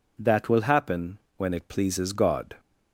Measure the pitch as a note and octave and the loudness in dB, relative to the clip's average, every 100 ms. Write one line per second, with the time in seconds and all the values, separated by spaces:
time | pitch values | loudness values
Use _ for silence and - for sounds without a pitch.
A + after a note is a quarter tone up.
0 | _ - A2 G#2+ - A2+ A2+ D3 - F2 | _ -2 2 2 2 0 4 0 0 -6
1 | F2 G2 _ _ F#2+ F2 _ - G2 F#2 | -6 -12 _ _ -4 -4 _ -2 -2 -2
2 | F#2 G#2 F#2+ C#2+ - - _ _ _ | -4 2 2 2 -8 -20 _ _ _